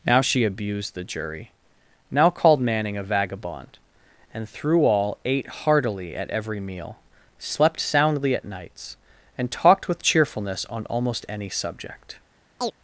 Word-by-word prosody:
Now 125 +2 +6
she 130 -1 +2
abused 105 -1 -4
the 90 - -7
jury, 80 -3 -8 0.6
now 155 +6 +6
called 160 -4 +5
Manning 110 -4 -1
a 100 - -5
vagabond, 100 -1 -4 0.6
and 110 0 -8
through 155 +8 +1
all 105 -1 +2
ate 135 +1 -1
heartily 120 - 0
at - - -6
every 110 -1 -4
meal, 95 -3 -10 0.4
slept 160 +2 +1
soundly 145 -2 +2
at - - -3
nights, 95 -4 -12 0.4
and 125 -1 -3
talked 180 +8 +5
with 175 -2 -3
cheerfulness 105 - +1
on 115 -2 -7
almost 120 0 -3
any 105 -1 -7
subject. - - -7
110 Hz, 140 wpm, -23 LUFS, 100-145 Hz, 0.6 s, Now